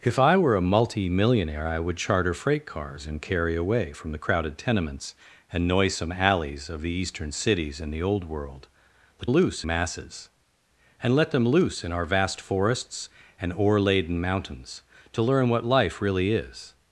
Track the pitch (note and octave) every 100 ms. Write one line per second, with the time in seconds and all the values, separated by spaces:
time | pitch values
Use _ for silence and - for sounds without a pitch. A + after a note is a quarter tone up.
0 | B2 B2 C3+ F#3+ D#3+ G2+ F2+ G#2 A#2+ G#2+
1 | F#2 F#2 A2 B2 D#2+ D2 D#2+ E2 E2+ F2
2 | - F#2+ F2+ E2+ C#3 D3+ - D#2+ D2 C#2+
3 | D2+ D#2 - F2+ E2+ E2 F2 A#2+ D#2 C#2+
4 | D#2+ D2+ - F2+ D#2+ D2 - G#2+ D#2+ C#2
5 | - - - - _ F2+ F2 F#2 G2 -
6 | E2 F#2 F#2+ F#2 D2 C#2+ D2 D#2+ E2+ F2
7 | F2 - D2+ - - F#2+ D2+ C#2+ D2+ D#2
8 | F#2 G#2 E2 D2+ C#2+ C2+ - _ _ _
9 | _ _ - C#3+ D#3+ - D#2+ E2+ F2 -
10 | D2 - - _ _ _ _ _ _ _
11 | A#2+ C3+ D#3 C#3+ A#2 D#3 C#3+ - F2 F2
12 | E2 F#2+ F#2+ - - G2 G2+ B2+ - -
13 | - - - _ F2 F2 G2+ G#2+ G2 F#2+
14 | E2+ F2 F2 F#2+ - C2 C2 - _ -
15 | - - A2+ C3+ B2 A#2 A#2 C3 F#2 -
16 | G2+ F#2 F#2 A2 - - - _ _